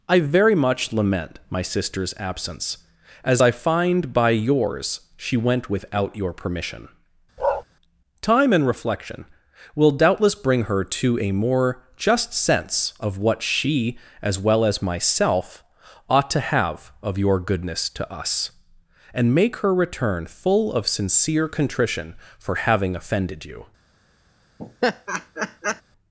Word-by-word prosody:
I 180 +1 +6
very 185 +8 +5
much 130 -5 +1
lament 100 -7 -1
my - - -3
sister's 95 -1 -3
absence, 95 -4 -5 0.4
as 130 0 +4
I 125 -1 +8
find 165 +3 0
by 120 -1 +4
yours 115 +5 0 0.2
she 125 - -2
went 125 +1 0
without 100 0 -3
your 95 -4 -4
permission: 85 -1 -7 1.3
time 235 +3 +5
and 160 -6 +5
reflection 120 - -4 0.5
will 150 0 +6
doubtless 190 +8 +4
bring 130 - +1
her 100 -3 -1
to 120 +6 0
a 100 0 -2
more 125 +4 0
just 235 +2 +2
sense - - +1
of 105 -2 -4
what 110 +2 0
she, 130 -4 0 0.2
as 100 -2 -1
well 110 +2 +3
as 105 -1 0
myself, 90 -2 +1 0.5
ought - - +4
to - - +1
have - - -1
of 100 -2 -5
your 100 -1 +2
goodness 90 -2 -3
to - - -9
us, - - -2 0.6
and 120 -1 +3
make 210 - +3
her 200 -2 +1
return 120 - -1
full 200 - +1
of 120 -4 -2
sincere 155 - +3
contrition 130 - -2 0.2
for - - -5
having 100 -5 +1
offended 95 -5 -4
you. - - -16
120 Hz, 130 wpm, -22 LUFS, 100-155 Hz, 1.3 s, I